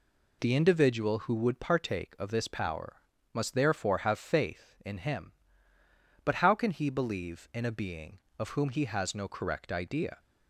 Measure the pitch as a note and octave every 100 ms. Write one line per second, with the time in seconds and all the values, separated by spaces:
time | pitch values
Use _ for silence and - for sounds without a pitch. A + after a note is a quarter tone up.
0 | _ _ _ _ A#2+ C3 E3 E3+ C3+ A2+
1 | G#2+ A2 - A2+ A#2+ B2 - - - F#2+
2 | - - G2+ A2 - - F#2 D#2+ E2 -
3 | _ _ _ A2+ A2 B2+ D3 D#3 G#2+ F#2
4 | A2 G#2+ - E3 G2+ - - _ F#2+ G2
5 | C3 C3 - _ _ _ _ _ _ _
6 | _ _ - - F3+ G#3 A3+ D#3+ D3 C3+
7 | B2 G2 F2 E2+ - A#2 A#2+ A2 G2 E2
8 | D#2 G2 _ - A2 - C#3+ C3+ C3 G#2
9 | F#2 G#2 G2 - F2+ D2+ - F2 F2+ D3
10 | - - _ _